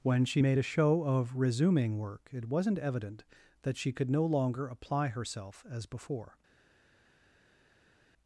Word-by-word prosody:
When 125 -1 +4
she 130 +3 +2
made 135 -1 +5
a - - +3
show 155 +4 +3
of 130 -3 0
resuming 130 - +3
work, 105 -1 -9
it 120 -4 -8
wasn't 180 - +1
evident 120 -8 -5 0.4
that 130 -3 -2
she 135 - -2
could 135 0 -2
no 155 +3 +3
longer 140 -3 0
apply 140 +4 -2
herself 105 -4 -8
as 115 -5 -8
before. 125 - -9
130 Hz, 145 wpm, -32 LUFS, 120-145 Hz, 0.4 s, made